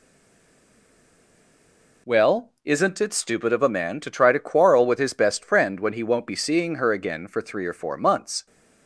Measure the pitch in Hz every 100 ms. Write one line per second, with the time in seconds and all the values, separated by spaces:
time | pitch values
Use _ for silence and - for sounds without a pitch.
0 | _ _ _ _ _ _ _ _ _ _
1 | _ _ _ _ _ _ _ _ _ _
2 | - 113 113 214 - _ - 147 190 185
3 | 208 - - 113 117 117 135 98 85 131
4 | 147 - 123 131 - 151 185 131 123 123
5 | 135 - 104 - - 202 113 95 104 110
6 | 110 120 120 95 - 165 170 147 120 101
7 | 92 80 90 113 - 107 87 - 82 69
8 | - - - - _ _ _ _